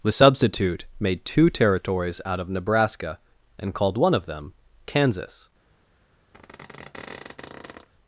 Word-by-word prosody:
The 110 - +1
substitute 120 -6 +4 0.2
made 95 -4 -3
two 160 +3 +4
Territories 95 - 0
out 95 -1 -4
of 90 -1 -8
Nebraska, 110 +4 -1 0.4
and 100 -1 -8
called 100 -2 -1
one - - +4
of - - -2
them 75 -1 -12 0.3
Kansas. 140 -4 -2
100 Hz, 105 wpm, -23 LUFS, 90-115 Hz, 0.4 s, substitute